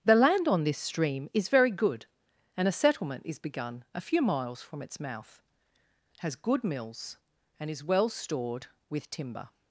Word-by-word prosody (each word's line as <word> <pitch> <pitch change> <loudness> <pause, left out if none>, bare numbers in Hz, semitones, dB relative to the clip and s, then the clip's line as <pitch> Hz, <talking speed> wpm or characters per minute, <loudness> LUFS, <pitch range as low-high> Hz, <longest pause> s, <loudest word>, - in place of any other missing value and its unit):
The 220 - +9
land 330 - +6
on 180 - +4
this 150 -1 0
stream 145 -3 -2
is 210 -4 +1
very 255 0 +7
good, 180 - -1 0.5
and 185 +1 +2
a - - +4
settlement 180 - +2
is 160 -2 -7
begun 120 -5 -8
a 175 - -6
few 330 - +1
miles 130 - 0
from 150 -2 -11
its - - -11
mouth, 125 -7 -10 0.8
has 160 -6 -4
good 250 - 0
mills 125 - -6 0.4
and 155 0 -6
is 150 -2 -7
well 190 +7 +3
stored 125 - -5 0.2
with 150 -1 -6
timber. 125 -7 -8
155 Hz, 175 wpm, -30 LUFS, 130-210 Hz, 0.8 s, The